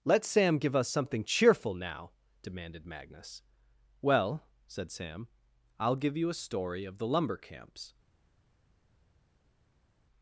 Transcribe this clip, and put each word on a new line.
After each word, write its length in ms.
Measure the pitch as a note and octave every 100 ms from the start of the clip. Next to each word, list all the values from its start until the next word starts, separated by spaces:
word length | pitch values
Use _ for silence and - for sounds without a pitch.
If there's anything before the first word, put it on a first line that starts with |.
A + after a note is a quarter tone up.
"Let 220 | - G#3+
Sam 320 | - G#3+ F#3 D3+
give 180 | D3
us 140 | C3+ B2
something 340 | D#3 B2+ A2+
cheerful 520 | G#2+ - A#3 G3 A2+
now!" 380 | F2+ F2 - - _ _ _
demanded 460 | - F#2 E2+ E2 E2
Magnus. 560 | D2+ C2 D2 - - _ _ _ _ _ _
"Well," 420 | C#3 C3 G2 D3+ _ _
said 240 | _ - F2
Sam, 380 | - E2+ E2 A#2 _ _ _ _ _
"I'll 160 | A2+
give 220 | C3+ C#3+ D3
you 100 | E3
a 160 | E3+
story 420 | - G#2 F2+ F2+
of 120 | G2 G2
the 80 |
lumber 320 | A2+ D#3 C#3+ F#2
camps. 560 | - C#2+ - - - _ _ _ _ _ _ _ _ _ _ _ _ _ _ _ _ _ _ _ _ _ _ _